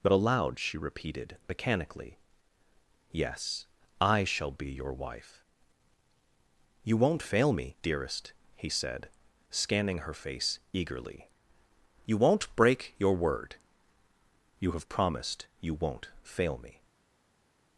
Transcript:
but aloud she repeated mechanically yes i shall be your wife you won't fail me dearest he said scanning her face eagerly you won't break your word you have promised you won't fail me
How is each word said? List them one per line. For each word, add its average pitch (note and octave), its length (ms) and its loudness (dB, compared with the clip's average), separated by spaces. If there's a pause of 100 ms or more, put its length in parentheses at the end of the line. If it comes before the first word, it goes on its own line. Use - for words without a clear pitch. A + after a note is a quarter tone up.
but G2 80 6
aloud G2 460 4
she - 200 -6
repeated - 600 -8 (100)
mechanically F2+ 680 -4 (920)
yes - 540 -4 (340)
i G2+ 240 4
shall D2+ 280 -4
be C2+ 200 -10
your C2+ 220 -8
wife B1+ 500 -12 (1400)
you A2 140 2
won't C#3+ 240 4
fail B2+ 320 2
me C2+ 280 -4
dearest C#2+ 520 -4 (220)
he - 140 -8
said - 400 -6 (420)
scanning G2+ 480 0
her D#2 140 -8
face - 460 -6 (140)
eagerly B1+ 560 -4 (760)
you A2 120 2
won't D#3 380 4
break A#2+ 420 4
your G2 180 4
word D#2 420 -2 (1000)
you F#2 120 2
have D#2+ 180 -8
promised E2+ 580 -2 (120)
you E2 160 -4
won't D2+ 340 -4 (140)
fail D#2 340 -2
me A#1 220 -20 (1000)